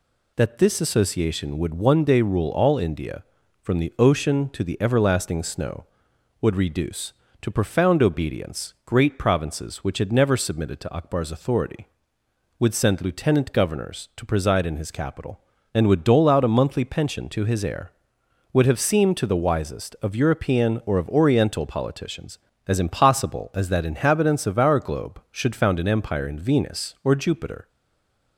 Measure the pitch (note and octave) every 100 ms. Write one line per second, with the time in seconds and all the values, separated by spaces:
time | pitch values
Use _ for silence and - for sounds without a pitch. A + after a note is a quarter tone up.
0 | _ _ _ - A#2 - G3+ - E3 A#2
1 | G2 - E2 - D2 D2 E2 E2 A2+ D#3
2 | C#3+ B2+ G#2+ F#2 D#2 - B2+ C#3+ E2+ D2+
3 | B1 G1+ _ _ _ _ - F2 E2 -
4 | B2+ D3 D#3 C#3 C#3 - F2 - A#2 B2
5 | G#2 F2+ - E2 E2 - C2+ - - _
6 | _ _ _ _ A2+ F#2+ F2+ D#2+ D#2+ -
7 | - _ _ _ - G#2+ G#2 - F3+ E3+
8 | A2 D#2+ D#2+ A#1+ - - - _ - A#2+
9 | C#3+ - A#2 E2+ D2+ - A1 - G2 -
10 | G2+ A#2+ C#3 B2+ - D#2+ D#2 C2 - E2
11 | - F2+ D#2 D#2 - A#2 D2+ - - _
12 | _ _ _ _ _ _ A#2 - A2+ F#2
13 | F#2 - D3+ D3+ C3 - F2+ D2+ G1+ -
14 | - - A#2 G#2 F#2+ F#2+ E2+ D#2 D#2+ -
15 | - - - - _ _ _ A2+ G#2+ F#2
16 | E2 B2+ D#3 C#3 B2 A#2 C#3 - B2 -
17 | D3+ - D2+ - G#2 A2+ F#2+ - - _
18 | _ _ _ _ _ B2+ B2+ B2 - G#3
19 | G3 F3+ A2+ F2+ F2 D#2+ D2+ A#1+ - -
20 | G#2 G#2 D3+ D#3 - B2 A#2 A2+ - F#2+
21 | E2 C#3+ D#3+ A#2+ G#2+ - D2 - A#1 -
22 | - - - - _ _ - F#2+ E2+ -
23 | C3+ C3 E2 B1 - G2 F#2 F2+ D#2+ D#2+
24 | C#3+ D#3 D#3 D3 G#2+ F#2+ C#3 C#3 - C#2+
25 | G#1+ - _ - B2 - G#2+ E2+ F2+ A2
26 | - D2+ C#2 D2+ F#2+ C#3+ - - - _
27 | C3+ C#3 F3 D#3+ - - - _ _ _
28 | _ _ _